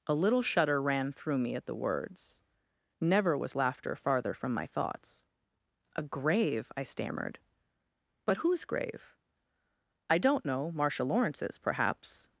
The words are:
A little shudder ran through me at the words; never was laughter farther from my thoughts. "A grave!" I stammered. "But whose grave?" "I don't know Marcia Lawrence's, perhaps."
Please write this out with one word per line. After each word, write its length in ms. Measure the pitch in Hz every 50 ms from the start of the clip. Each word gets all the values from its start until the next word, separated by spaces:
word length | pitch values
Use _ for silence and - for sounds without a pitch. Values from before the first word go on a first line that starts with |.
| _
A 60 | - 151
little 280 | 151 175 208 240 247
shudder 400 | 233 - - 175 156 147 147 139
ran 300 | 139 139 139 135 135 139
through 260 | 139 - - 156 143
me 180 | 131 123 120 120
at 100 | 127 -
the 100 | - -
words; 680 | - 123 110 82 71 73 - 185 - - - - - _ _ _ _ _ _ _ _ _ _ _ _
never 380 | 160 165 185 208 196 180 151
was 180 | 139 123 135 -
laughter 400 | 139 135 123 - - - - -
farther 380 | - _ 147 135 127 - 101 -
from 200 | - - 131 120
my 120 | 92 78
thoughts. 580 | - _ 147 - - - - - - - - _ _ _ _ _ _ _ _ _ _ _ _ _ _ _
"A 80 | - 156
grave!" 680 | 139 - 143 131 151 175 226 220 156 127 113 - - -
I 80 | - 135
stammered. 560 | - - - - - - - - - - - _ _ _ _ _ _ _ _ _ _ _ _ _ _ _ _ _
"But 120 | - -
whose 280 | 214 - 339 359 330 -
grave?" 500 | - - - - - - - - - _ _ _ _ _ _ _ _ _ _ _ _ _ _ _ _ _ _ _ -
"I 80 | 160
don't 280 | 175 196 262 294 - -
know 260 | 143 131 131 143 170
Marcia 320 | 165 151 147 147 - - 127
Lawrence's, 540 | 131 165 233 240 147 147 - - - -
perhaps." 720 | - - - - 127 117 98 - _ - - - - - _ _ _